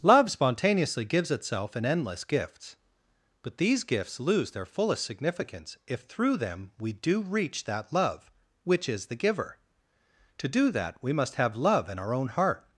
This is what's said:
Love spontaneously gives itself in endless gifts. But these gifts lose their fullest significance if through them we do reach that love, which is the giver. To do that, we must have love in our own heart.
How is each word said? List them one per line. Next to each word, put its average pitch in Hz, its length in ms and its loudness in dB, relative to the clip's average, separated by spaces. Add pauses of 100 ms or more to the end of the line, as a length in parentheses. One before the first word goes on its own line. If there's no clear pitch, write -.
Love 233 280 8
spontaneously 147 720 2
gives 165 260 0
itself 107 460 -4
in 113 100 -2
endless 127 380 -2
gifts. - 540 -4 (680)
But - 140 -10
these 233 260 2
gifts - 360 -2
lose 147 320 0
their 95 140 -6
fullest 196 380 0
significance 113 760 -6 (100)
if 123 160 -6
through 254 340 0
them 95 420 -6
we 110 140 -4
do 175 280 0
reach 190 440 -4
that 107 260 -4
love, 147 400 -2 (320)
which 175 240 2
is 107 200 -4
the 117 100 -8
giver. 196 420 -2 (800)
To - 100 -4
do 254 240 2
that, 92 300 -2
we 127 100 -2
must 143 240 0
have 117 220 2
love 135 320 2
in 92 100 -8
our 101 140 -2
own 131 160 0
heart. 170 360 0 (120)